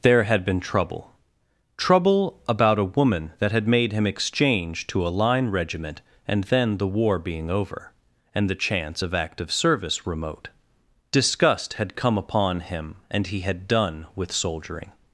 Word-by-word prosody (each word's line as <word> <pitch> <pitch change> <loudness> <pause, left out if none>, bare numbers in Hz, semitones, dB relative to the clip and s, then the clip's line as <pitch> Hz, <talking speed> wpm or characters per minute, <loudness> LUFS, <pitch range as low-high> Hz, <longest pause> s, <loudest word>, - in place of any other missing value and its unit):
There 120 -2 +7
had 105 -3 +2
been 95 -1 0
trouble 90 - -3 0.6
trouble 190 +1 +4
about 110 -2 +4
a 95 -3 0
woman 95 - +1
that 105 0 0
had 115 -1 +1
made 120 -1 +4
him 105 0 0
exchange 95 - 0
to 95 -3 -1
a 85 - -2
line 120 +5 +2
regiment 80 -5 -4 0.3
and 100 -1 0
then 115 -3 +2
the 100 - 0
war 105 -1 +1
being 80 0 -7
over, 100 0 -5 0.4
and 105 -1 0
the 95 - -1
chance 90 -5 -2
of 95 -2 -4
active 90 - -4
service - - +1
remote, 80 -3 -7 0.6
disgust - - +3
had - - -5
come 125 -4 +2
upon 95 -3 -1
him, 80 -3 -9
and 100 -1 -1
he 100 0 -5
had 95 0 -5
done 95 -9 0
with 95 -2 -6
soldiering. 80 -1 -4
100 Hz, 165 wpm, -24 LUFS, 90-115 Hz, 0.6 s, There